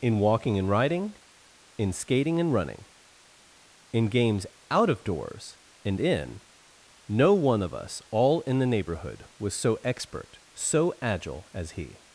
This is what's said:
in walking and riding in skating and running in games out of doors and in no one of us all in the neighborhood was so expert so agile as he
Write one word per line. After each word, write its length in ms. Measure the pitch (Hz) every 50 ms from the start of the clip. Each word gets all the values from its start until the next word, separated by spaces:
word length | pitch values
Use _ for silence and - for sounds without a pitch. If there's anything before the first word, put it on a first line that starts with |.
in 160 | - 120 113
walking 400 | 104 101 104 107 113 - 131 104
and 100 | 98 95
riding 480 | 98 101 107 127 147 170 180 196 214 208 - - - - - - - - - - - -
in 160 | - 107 95 90
skating 460 | - - - 127 127 143 160 165 170
and 120 | 170 165
running 340 | 135 104 82 65 50 - - - - - - - - - - - - - - - - - - - - - - -
in 140 | - 113 113
games 380 | 107 107 123 120 113 107 98 - - - - - -
out 180 | 139 185 233 185
of 140 | 127 - -
doors 560 | 107 87 71 53 50 - - - - - - - - - - -
and 160 | 104 98 95
in 400 | - - 165 85 71 60 58 101 - - - - - - - - - - - - -
no 260 | - 107 110 139 180
one 300 | 208 196 151 135 117 107
of 100 | 95 85
us 300 | 65 52 - - - - - -
all 300 | - 107 123 135 156 170
in 180 | - 135 127 131
the 80 | 131
neighborhood 600 | 127 120 104 87 82 82 78 - 71 52 - - - - -
was 160 | 104 101 -
so 240 | - - 117 110 - -
expert 560 | 123 123 - - - - - - - - - - -
so 400 | - - - - - 151 165 175 - -
agile 480 | 127 117 101 87 - 80 64 87 - - -
as 180 | 95 85 78
he 280 | - - 78 60 - - - -